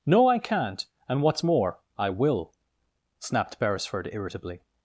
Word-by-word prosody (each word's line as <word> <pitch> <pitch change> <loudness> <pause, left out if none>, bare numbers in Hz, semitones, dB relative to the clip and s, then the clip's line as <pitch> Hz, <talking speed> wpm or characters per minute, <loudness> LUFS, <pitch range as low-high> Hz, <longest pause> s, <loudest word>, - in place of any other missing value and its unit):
No, 220 - +8
I 250 -2 +5
can't, 210 - -2 0.2
and 130 +3 0
what's 155 +2 +2
more. 170 -1 +2 0.2
I 100 - 0
will," 130 - 0 0.7
snapped - - -3
Beresford - - -2
irritably. 90 -3 -8
145 Hz, 135 wpm, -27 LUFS, -, 0.7 s, No